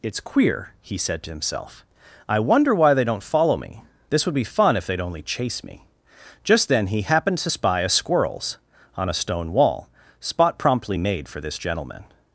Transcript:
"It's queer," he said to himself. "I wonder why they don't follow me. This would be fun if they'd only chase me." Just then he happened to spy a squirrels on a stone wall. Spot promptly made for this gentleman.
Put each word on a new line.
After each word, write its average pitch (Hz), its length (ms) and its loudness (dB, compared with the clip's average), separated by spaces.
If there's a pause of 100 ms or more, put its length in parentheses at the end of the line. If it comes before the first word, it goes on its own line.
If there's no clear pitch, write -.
"It's 110 160 -6
queer," - 640 0
he - 160 -8
said 82 260 -4
to 82 80 -12
himself. - 540 -8 (420)
"I 107 120 2
wonder 240 340 4
why 156 200 6
they 135 100 4
don't 110 200 -2
follow 160 340 2
me. - 240 -12 (280)
This 151 160 0
would 165 100 -2
be 131 80 0
fun 180 320 4
if 90 120 -2
they'd 90 140 -2
only 87 200 -8
chase - 420 -8
me." - 200 -18 (600)
Just 226 240 4
then 110 200 2
he 107 140 0
happened 160 380 0
to - 120 -4
spy 90 320 0
a 92 80 0
squirrels - 680 -2 (380)
on 95 140 -2
a 87 40 -2
stone 85 380 -4
wall. 98 380 2 (300)
Spot - 380 0
promptly 120 400 0
made 87 320 -2
for - 140 -12
this 76 180 -8
gentleman. 76 460 -6 (300)